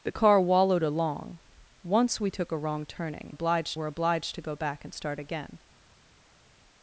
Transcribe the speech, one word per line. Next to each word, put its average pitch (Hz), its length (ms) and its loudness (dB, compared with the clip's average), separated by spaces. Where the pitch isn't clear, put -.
The - 80 -4
car 208 300 6
wallowed 185 400 4
along. 160 560 -2
Once 220 360 2
we 202 120 0
took - 200 -4
a 160 60 -2
wrong 151 280 -4
turning - 460 -10
obliged 165 500 -2
were 156 120 -4
obliged 165 500 -2
to 165 40 -8
go 151 140 -6
back 147 300 -6
and - 100 -14
start 147 240 -6
again. 151 400 -8